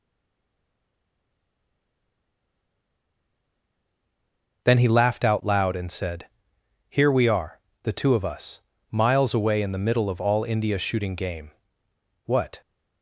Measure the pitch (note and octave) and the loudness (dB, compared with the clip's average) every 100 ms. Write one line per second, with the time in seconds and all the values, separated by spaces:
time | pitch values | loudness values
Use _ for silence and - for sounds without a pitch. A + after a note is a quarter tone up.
0 | _ _ _ _ _ _ _ _ _ _ | _ _ _ _ _ _ _ _ _ _
1 | _ _ _ _ _ _ _ _ _ _ | _ _ _ _ _ _ _ _ _ _
2 | _ _ _ _ _ _ _ _ _ _ | _ _ _ _ _ _ _ _ _ _
3 | _ _ _ _ _ _ _ _ _ _ | _ _ _ _ _ _ _ _ _ _
4 | _ _ _ _ _ _ B2 B2 B2 A2+ | _ _ _ _ _ _ 2 4 4 4
5 | B2 - A2+ G#2+ G#2 G2+ F#2+ F2+ F2+ - | 2 0 0 0 0 0 0 -2 -6 -4
6 | F2+ E2+ - _ _ _ _ _ _ - | -6 -8 -14 _ _ _ _ _ _ 2
7 | C#3+ C3 A#2+ G2+ D#2 - _ _ - - | 2 4 2 2 -4 -14 _ _ -6 0
8 | C#3+ A#2 F#2 D2 - - _ _ _ A2 | 2 2 0 -6 -12 -14 _ _ _ 0
9 | A2+ C3+ C3 A#2 G#2+ G#2+ G2+ F#2+ G#2 A#2+ | 2 2 2 2 0 0 -2 -2 -2 0
10 | G2+ F#2 G2+ G#2+ A2 A2 G#2+ G2 - A2+ | -2 -2 0 0 0 -2 -2 -2 -2 -4
11 | G2 F#2 F#2 E2 D2+ _ _ _ _ _ | -4 -4 -6 -8 -14 _ _ _ _ _
12 | _ _ - B2 F2 - _ _ _ _ | _ _ -4 -2 -2 -12 _ _ _ _